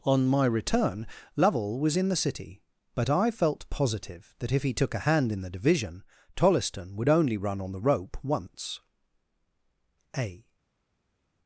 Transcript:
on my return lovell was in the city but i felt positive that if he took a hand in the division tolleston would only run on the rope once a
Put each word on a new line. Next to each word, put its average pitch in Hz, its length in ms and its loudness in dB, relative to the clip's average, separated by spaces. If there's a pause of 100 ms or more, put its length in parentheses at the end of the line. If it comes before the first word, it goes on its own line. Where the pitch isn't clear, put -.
on 135 220 4
my 135 200 4
return 113 600 0 (300)
lovell 131 440 0
was 151 160 0
in 185 140 2
the 185 120 0
city 95 420 -6 (320)
but 120 140 0
i 180 200 2
felt 165 400 0
positive 104 680 -4
that 120 120 -4
if 135 120 2
he 135 100 0
took 123 200 0
a 101 120 -6
hand 147 260 2
in 98 100 -4
the 92 80 -8
division 95 540 0 (320)
tolleston 107 600 0
would 113 140 0
only 151 280 4
run 98 240 -2
on 95 100 -6
the 95 100 -8
rope 117 420 0
once - 560 -6 (1400)
a 104 340 -8 (960)